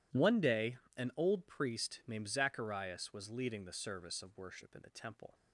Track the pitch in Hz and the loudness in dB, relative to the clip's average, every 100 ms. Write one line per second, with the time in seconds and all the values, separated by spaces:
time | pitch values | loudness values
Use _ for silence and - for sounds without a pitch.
0 | _ 123 180 233 147 110 113 123 _ - | _ 6 8 8 6 4 2 -2 _ -4
1 | 123 - 175 202 - - 139 113 - - | -4 2 2 2 -2 -2 -2 0 -4 -6
2 | - 110 104 123 139 - 110 101 95 90 | -6 -6 -2 2 2 0 -4 -2 -4 -6
3 | - 104 101 120 127 107 90 - - 95 | -10 -10 -8 -4 -2 -4 -8 -8 -6 -8
4 | 85 - 95 101 92 - - - - - | -8 -10 -10 -12 -12 -12 -16 -18 -18 -12
5 | 117 117 - _ _ | -12 -10 -18 _ _